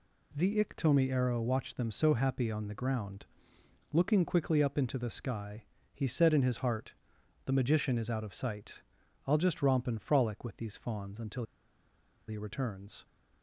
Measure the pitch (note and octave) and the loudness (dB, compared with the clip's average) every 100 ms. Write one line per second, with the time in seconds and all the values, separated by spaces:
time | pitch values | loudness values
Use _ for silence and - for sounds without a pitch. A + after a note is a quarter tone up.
0 | _ _ _ C#3+ F#3 G#3 G3+ - D#3+ C#3+ | _ _ _ -2 0 0 -2 0 4 4
1 | C3 C3 B2+ A#2+ A#2 C3 - - A#2 - | 4 2 0 0 0 0 -2 -4 -4 2
2 | D#3 A#2+ C3+ B2+ A#2 G#2+ G#2 G#2+ B2+ B2+ | 2 4 0 0 -2 -2 -6 -4 -2 -2
3 | G2+ G2+ - _ _ _ _ _ _ D#3 | -4 -10 -16 _ _ _ _ _ _ 0
4 | F3 G3+ E3+ F3 - D#3 C#3+ - B2+ B2+ | 2 2 4 0 2 2 2 2 0 -2
5 | A#2+ - C3+ A2 G#2 G#2+ _ _ _ _ | -4 -4 -6 -6 -6 -10 _ _ _ _
6 | C3 - E3 D3+ B2+ A#2 B2+ A2+ - _ | -4 4 4 6 2 2 0 -2 -6 _
7 | _ _ _ _ - C3+ B2 D3+ - A#2+ | _ _ _ _ -2 0 2 2 2 -2
8 | A2 A2 G#2+ - B2 G#2 - - _ _ | 0 -4 -4 -4 -4 -4 -10 -20 _ _
9 | _ _ - D3+ F3+ - C#3 B2+ B2 A2+ | _ _ 0 2 2 2 2 2 0 -4
10 | - C#3+ A2+ G#2 A2+ - A2+ - - G#2+ | 2 2 2 -2 -10 -6 -8 -6 -6 -6
11 | G2 G#2 A2 - A#2 _ _ _ _ _ | -6 -8 -8 -6 -8 _ _ _ _ _
12 | _ _ - G#2+ G#2 - B2+ F#2+ G2 - | _ _ -10 -8 -6 -4 -4 -6 -12 -14
13 | - _ _ _ | -16 _ _ _